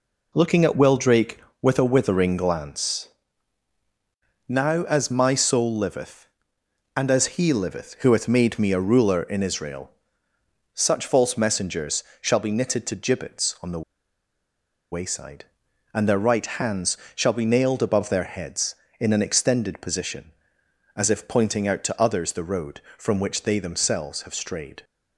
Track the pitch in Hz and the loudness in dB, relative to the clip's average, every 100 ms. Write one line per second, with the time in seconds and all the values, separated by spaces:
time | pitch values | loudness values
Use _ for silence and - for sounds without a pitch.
0 | _ _ _ 151 170 175 160 - 139 131 | _ _ _ 0 4 4 4 6 4 6
1 | 131 117 110 - _ _ 131 127 127 131 | 6 4 4 -6 _ _ 0 2 4 4
2 | 113 92 90 90 90 82 73 - - - | 4 2 2 2 0 -2 -6 -8 -6 -6
3 | - _ _ _ _ _ _ _ _ _ | -10 _ _ _ _ _ _ _ _ _
4 | _ _ _ _ - 127 143 165 180 151 | _ _ _ _ -4 -2 0 -2 0 -2
5 | - 127 127 135 - 127 117 110 98 - | 0 2 2 2 2 0 0 -2 -4 -4
6 | - - _ _ _ _ _ _ _ - | -14 -18 _ _ _ _ _ _ _ -4
7 | 131 131 - - 175 120 87 - - - | 2 2 2 0 2 2 -2 -8 -16 0
8 | 135 110 - 123 117 - 101 92 95 127 | 4 4 4 2 2 2 0 0 4 4
9 | 104 90 - 98 95 - 76 69 67 _ | 4 2 -2 -4 -4 -4 -8 -12 -16 _
10 | _ _ _ _ _ _ _ - - 139 | _ _ _ _ _ _ _ -4 -2 -2
11 | - 135 123 - 110 - 95 85 73 - | 2 2 2 2 0 0 -4 -6 -6 -8
12 | - _ - 113 110 107 127 120 - 98 | -8 _ 0 0 0 -2 -2 -4 -6 -6
13 | - 127 - - - - 90 85 78 _ | -2 -2 -4 -6 -6 -6 -10 -10 -10 _
14 | _ _ _ _ _ _ _ _ _ 87 | _ _ _ _ _ _ _ _ _ -10
15 | 92 - 67 71 - _ _ _ _ 110 | -8 -10 -12 -20 -20 _ _ _ _ -2
16 | 104 101 110 117 - - 120 98 90 - | 2 2 2 0 -2 -4 -4 -2 -4 -8
17 | - - 127 113 113 120 131 131 110 104 | -12 -2 -2 0 2 2 2 0 2 2
18 | 95 95 85 - 76 - - - _ _ | 2 -4 -4 -10 -10 -6 -8 -8 _ _
19 | 113 107 98 - - 123 98 82 - 90 | 0 2 2 0 2 0 -2 -8 -6 -6
20 | - - 78 _ _ _ _ _ _ - | -6 -10 -16 _ _ _ _ _ _ -4
21 | 104 104 - 123 110 110 101 95 - - | 0 0 2 0 2 0 -2 -2 -4 0
22 | 113 101 82 - 82 95 73 - - - | 0 0 -4 -6 -6 -6 -6 -14 -20 -6
23 | - 98 98 - - 104 87 85 - 101 | -2 0 -2 -4 -2 -2 -4 -4 -2 -2
24 | 71 - - - - 85 73 76 _ _ | -6 -12 -12 -12 -8 -10 -10 -18 _ _
25 | _ | _